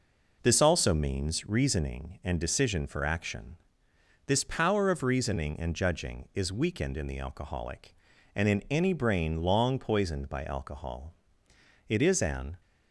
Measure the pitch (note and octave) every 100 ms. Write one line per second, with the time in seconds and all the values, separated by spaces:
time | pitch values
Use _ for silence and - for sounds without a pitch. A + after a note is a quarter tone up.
0 | _ _ _ _ A#2+ A#2+ D3+ F3 - D#2
1 | C#2+ C2+ D2 D#2 - A2 C#3 G2+ C#2+ B1
2 | D#2 - F#2 F2 D#2+ - C3 F#2 C#2+ D2+
3 | D2 E2 - A#1 A#1 D#2+ _ _ _ _
4 | _ _ - C#3 - - E3+ G#3 G3 E3+
5 | B2+ B2+ A2+ F2+ D2+ D2 E2 D#2+ F#2 D#2
6 | C2+ A#1+ - - F#2 G2 F3 - C#2 C#2
7 | C#2+ C2+ C2 - D2+ C#2 A#1+ - - -
8 | _ _ _ - G#2 G2+ - D3 F#3 E3
9 | A#2 F#2+ D#2+ D#2+ F2 G#2 B2 C3 - G#2+
10 | F#2 D2 C2+ C#2 D2 C#2 - C#2+ C2 B1
11 | D#2+ - _ _ _ _ _ _ _ A2
12 | D#3+ F#3 E2 C2 C2+ F2 _ _ _